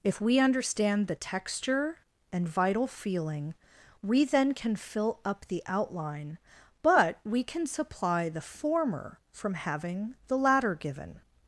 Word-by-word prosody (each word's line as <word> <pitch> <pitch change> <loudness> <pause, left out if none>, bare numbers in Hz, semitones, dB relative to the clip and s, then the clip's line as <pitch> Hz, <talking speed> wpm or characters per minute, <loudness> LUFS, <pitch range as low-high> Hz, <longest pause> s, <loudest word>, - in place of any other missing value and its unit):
If 195 -2 0
we 235 +5 +5
understand 215 -6 +3
the 170 - -3
texture 265 - -2 0.3
and 175 -2 -1
vital 190 +9 +2
feeling, 160 - -5 0.5
we 240 +8 +4
then 280 -1 +4
can 230 -5 -2
fill 215 +4 -3
up 200 0 -4
the 180 -3 -4
outline, 155 -5 -4 0.4
but 340 +4 +6
we 240 +4 0
can 325 +5 -4
supply 175 - -1
the 160 0 -7
former 315 - -2
from 210 -3 -5
having 175 - -5
the 260 - +2
latter 265 -6 +5
given. 150 -3 -9
210 Hz, 135 wpm, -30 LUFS, 175-265 Hz, 0.5 s, but